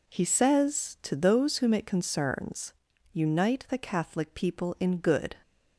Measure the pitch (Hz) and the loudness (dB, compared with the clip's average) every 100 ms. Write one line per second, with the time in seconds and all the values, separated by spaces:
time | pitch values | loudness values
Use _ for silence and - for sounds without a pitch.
0 | _ - 180 - 254 285 285 - - - | _ -4 -2 4 4 4 2 -2 -8 -12
1 | - 139 185 233 285 - 240 214 - 180 | -8 2 4 4 2 0 2 0 0 -4
2 | - - 139 - - - - _ _ _ | -2 -2 -2 -4 -8 -10 -14 _ _ _
3 | _ 165 156 156 202 269 - 262 - 180 | _ -2 0 2 2 0 -4 -8 -4 -4
4 | 156 165 160 - 180 - 175 - 180 180 | -4 -6 -6 -4 -4 -4 -8 -2 -2 0
5 | 170 143 - - _ _ _ | 2 2 0 -12 _ _ _